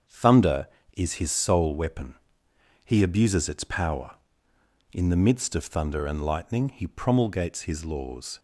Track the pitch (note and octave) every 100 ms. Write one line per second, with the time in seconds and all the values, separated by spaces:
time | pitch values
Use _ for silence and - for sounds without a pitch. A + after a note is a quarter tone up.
0 | _ - A#2+ B2+ F#2+ C2+ C2 _ _ -
1 | F2+ - E2 - - F2+ D#2+ D2+ D#2+ -
2 | C2+ - _ _ _ _ _ _ _ A2
3 | F#2+ G2 A2+ F#2+ - - - - E2+ C#2+
4 | - - _ _ _ _ _ _ _ -
5 | F2+ F2 G2+ B2+ - D#2+ - E2+ D2+ D2+
6 | D2 D2+ D2 D#2 - A#2 C3+ - B2+ -
7 | B2+ B2 A2+ F#2 F2 - - D#2 E2 D2+
8 | C2 B1+ - -